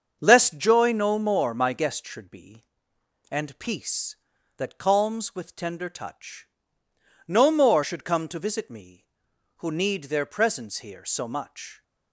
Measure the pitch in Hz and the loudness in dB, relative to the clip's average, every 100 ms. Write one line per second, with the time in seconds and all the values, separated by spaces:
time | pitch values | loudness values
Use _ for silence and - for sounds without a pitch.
0 | _ _ 156 247 - 147 208 233 240 226 | _ _ 8 8 8 0 4 4 4 2
1 | 208 214 208 196 131 117 127 120 151 - | 0 0 0 0 0 0 0 0 -4 -4
2 | - - 95 95 92 113 _ _ _ _ | -12 -16 -16 -20 -20 -20 _ _ _ _
3 | _ _ _ 143 151 - - 151 - - | _ _ _ -6 -6 -10 -8 -6 -4 -6
4 | - - _ _ _ _ 131 _ 190 196 | -6 -12 _ _ _ _ -10 _ 2 2
5 | 214 226 214 - - - 170 170 180 - | 2 -4 -8 -8 -12 -8 -8 -6 -10 -8
6 | 98 - - - _ _ _ _ _ _ | -12 -12 -18 -18 _ _ _ _ _ _
7 | _ _ - 190 285 311 262 165 143 165 | _ _ -2 4 4 6 4 4 0 -8
8 | - 165 160 170 196 214 214 110 90 90 | -2 -2 -2 -6 -4 -6 -8 -16 -18 -20
9 | _ _ _ _ _ _ 165 156 196 196 | _ _ _ _ _ _ -6 -2 -2 -2
10 | 139 147 143 - 220 208 110 - 113 90 | -2 -4 -4 0 0 0 -8 -10 -12 -12
11 | 98 - 117 139 - - - - _ _ | -8 -6 -4 -6 -10 -16 -18 -18 _ _
12 | _ | _